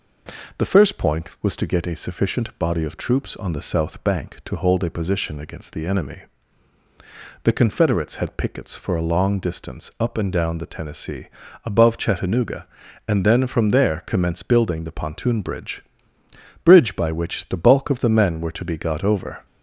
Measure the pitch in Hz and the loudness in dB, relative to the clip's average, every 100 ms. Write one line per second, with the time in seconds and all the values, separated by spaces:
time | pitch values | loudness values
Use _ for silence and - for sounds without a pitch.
0 | _ _ - - - - 101 190 208 - | _ _ -20 -18 -18 -6 4 6 6 2
1 | 82 80 - - 101 - 85 90 87 82 | -2 -2 -6 -4 -4 -2 -2 0 -2 -6
2 | - - 95 - 117 _ 85 85 78 - | -8 -2 -2 -2 -6 _ -2 0 -4 -6
3 | - 131 - - 95 80 - 87 78 - | -2 -2 -2 -8 -6 -4 -2 -2 -2 -2
4 | 101 90 - - - 78 90 90 87 85 | -2 -2 -6 -14 -8 -2 0 2 0 -4
5 | 82 95 - 73 76 76 - - 82 98 | -2 -2 -4 -8 -10 -14 -10 -6 -2 -2
6 | 73 76 - _ _ _ _ _ _ _ | -4 -12 -18 _ _ _ _ _ _ _
7 | - - - - - - 117 - 160 95 | -20 -20 -20 -2 -2 2 0 2 2 2
8 | 76 - 85 - - - - - - 85 | -2 -6 -6 -4 -6 -6 -12 -10 -4 -2
9 | 82 85 98 101 92 - - 71 - _ | 0 0 2 0 -2 -6 -12 -12 -14 _
10 | 117 - 101 87 82 82 80 - 78 73 | -4 -2 -2 0 -2 -4 -8 -8 -10 -8
11 | - 69 - - - - 113 104 117 113 | -8 -10 -12 -20 -20 -12 -2 4 4 4
12 | - 92 90 117 104 - - _ - - | -2 0 0 0 -2 -6 -12 _ -20 -14
13 | - 104 95 120 131 - 107 123 113 78 | -2 2 4 4 2 2 2 4 2 -2
14 | - 98 87 87 - 120 110 82 80 - | -2 0 0 -2 2 2 2 -2 -6 -6
15 | 78 80 123 117 87 67 - - _ _ | -8 -4 -2 -2 -4 -8 -10 -12 _ _
16 | _ _ _ - - - - 180 120 - | _ _ _ -20 -20 0 8 8 8 -2
17 | 82 80 85 - - 87 117 139 - 127 | -2 -2 -4 -6 -6 2 6 4 2 0
18 | 120 110 95 80 82 - 85 80 82 78 | 2 4 4 0 -6 -6 -6 -4 -2 0
19 | 98 101 - - _ _ | 0 0 -2 -12 _ _